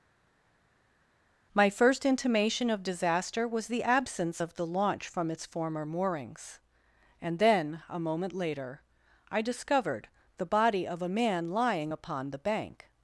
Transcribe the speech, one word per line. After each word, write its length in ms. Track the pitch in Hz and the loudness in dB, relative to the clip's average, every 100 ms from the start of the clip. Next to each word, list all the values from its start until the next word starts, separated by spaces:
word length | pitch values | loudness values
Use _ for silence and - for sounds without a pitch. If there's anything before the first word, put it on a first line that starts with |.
| _ _ _ _ _ _ _ _ _ _ _ _ _ _ _ | _ _ _ _ _ _ _ _ _ _ _ _ _ _ _
My 160 | 208 202 | 4 4
first 380 | - 240 262 269 | 8 6 6 2
intimation 640 | 262 254 220 214 - 247 | 2 2 2 2 0 0
of 140 | 214 | 0
disaster 600 | 185 175 175 170 185 - 233 | -2 0 2 2 0 -4 -2
was 200 | 226 214 | -2 -2
the 160 | 233 | -2
absence 580 | 226 254 254 - 170 - | 2 2 0 -2 -2 -2
of 180 | 170 - | -6 -4
the 100 | 165 | -2
launch 420 | 180 202 101 - | 0 0 0 -6
from 220 | - 165 | -4 -2
its 160 | 160 - | -4 -6
former 400 | 170 160 156 151 | -4 -4 -4 -4
moorings. 760 | 165 190 160 113 160 - - _ _ _ _ _ _ | -2 -2 -2 -8 -14 -18 -20 _ _ _ _ _ _
And 160 | 170 170 | -6 2
then, 440 | 220 202 151 160 - | 4 4 0 -8 -8
a 100 | 170 | -4
moment 360 | 165 160 190 | -2 -2 -4
later, 480 | 190 170 143 127 139 _ _ _ _ _ | -4 -4 -4 -8 -12 _ _ _ _ _
I 80 | 208 | -4
discovered 680 | 220 240 - 277 185 117 - _ _ - | -2 -6 0 0 0 -4 -8 _ _ -8
the 100 | |
body 420 | 175 214 233 202 170 | 0 4 4 2 -2
of 140 | 170 | -4
a 80 | 180 | -2
man 420 | 202 240 175 165 | 0 0 0 0
lying 420 | 196 247 185 151 | 0 0 0 -4
upon 400 | 156 - 143 139 | -6 -6 -6 -6
the 80 | 139 | -4
bank. 500 | 202 214 101 - - _ | -2 -2 -4 -14 -20 _